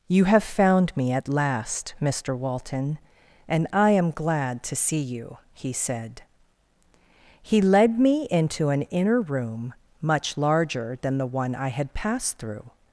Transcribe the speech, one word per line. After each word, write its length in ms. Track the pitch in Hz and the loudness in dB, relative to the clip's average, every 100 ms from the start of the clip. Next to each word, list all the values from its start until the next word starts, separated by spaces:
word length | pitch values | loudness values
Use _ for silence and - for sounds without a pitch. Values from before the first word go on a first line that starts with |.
| _ | _
"You 180 | 185 | 4
have 180 | 185 214 | 6 4
found 520 | - - 190 185 180 - | 2 2 4 4 2 0
me 140 | 127 | 0
at 160 | 131 135 | 0 0
last, 640 | 143 143 120 110 - - - | 0 0 -2 -4 -8 -10 -4
Mister 360 | 143 135 - | -2 -2 -6
Walton, 640 | 127 131 127 - 135 139 151 _ _ _ _ - | -4 -4 -6 -6 -4 -4 -6 _ _ _ _ -4
and 180 | 160 165 | -2 0
I 180 | 196 208 | 2 4
am 220 | 202 175 | 4 2
glad 500 | - 156 156 131 120 | -2 -2 0 -2 -6
to 120 | - 135 | -6 -4
see 240 | - 156 | -2 -2
you," 380 | 131 120 117 - _ | -4 -8 -12 -18 _
he 200 | - 135 | -10 -8
said. 500 | 123 - 117 113 120 - _ _ _ _ _ _ _ _ _ _ _ | -6 -6 -6 -8 -14 -20 _ _ _ _ _ _ _ _ _ _ _
He 180 | - 220 | 0 2
led 380 | 190 196 226 226 | 6 6 6 4
me 300 | 269 294 294 | 2 2 0
into 380 | 170 160 - 147 | 0 0 0 0
an 140 | 143 | 0
inner 380 | - 175 196 240 | -2 0 2 0
room, 540 | 170 135 117 113 120 - _ _ | 0 -4 -4 -8 -10 -12 _ _
much 360 | 151 151 - - | -2 -2 -2 -2
larger 600 | 147 160 160 127 113 127 | 2 2 0 -4 -6 -6
than 180 | 135 135 | -2 -2
the 80 | 127 | -2
one 280 | 131 127 | -2 -4
I 140 | 123 135 | -4 -4
had 260 | 123 139 | -4 -6
passed 440 | - - - - - | -4 -4 -4 -4 -8
through. 320 | 113 107 - _ _ | -10 -10 -14 _ _